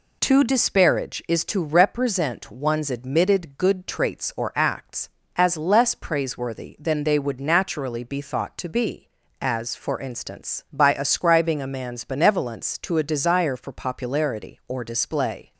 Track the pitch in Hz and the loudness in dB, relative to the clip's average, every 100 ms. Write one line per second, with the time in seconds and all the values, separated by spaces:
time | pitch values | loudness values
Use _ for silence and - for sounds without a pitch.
0 | _ _ - 269 247 262 - 196 175 117 | _ _ 2 4 4 2 2 4 4 4
1 | 80 - - 165 - 196 151 160 196 - | -2 -8 -2 -2 0 -4 2 4 4 2
2 | 247 190 143 104 - 113 147 156 143 120 | -2 0 -2 -4 -12 -4 0 0 -2 -6
3 | 127 147 185 196 160 139 185 185 - - | 0 2 4 2 0 -2 0 0 -4 -2
4 | 127 - - - 120 - 151 - _ - | -2 -2 -8 -4 -4 0 0 -2 _ -12
5 | - _ _ - 180 170 160 214 247 - | -12 _ _ 0 2 2 4 4 4 -2
6 | - 147 135 - 123 110 - - 151 151 | -4 -2 -2 -4 -6 -6 -10 -6 -2 0
7 | 151 147 139 127 139 175 190 - 131 117 | 2 2 0 -4 0 0 0 -4 -4 -6
8 | 123 139 - 120 101 - 170 226 214 92 | -4 -6 -4 -4 -4 -6 -4 -2 -2 -4
9 | _ _ _ _ 135 113 117 - - 131 | _ _ _ _ -2 -2 -4 -6 -4 -4
10 | 135 120 - 98 - - _ 139 143 - | -4 -8 -10 -10 -10 -10 _ 4 4 4
11 | 135 - 170 165 165 151 135 131 123 120 | -2 0 4 4 4 -2 -4 -4 -6 -8
12 | - 131 175 202 123 110 - - - 165 | -6 2 2 2 -4 -6 -8 -8 -2 0
13 | 147 151 156 180 165 127 - - 127 127 | 0 0 2 2 2 -2 -8 -8 -8 -4
14 | 123 143 151 110 - - _ 127 117 117 | -2 0 0 -2 -8 -16 _ -6 -4 -4
15 | - 156 123 104 - | -2 0 0 -2 -12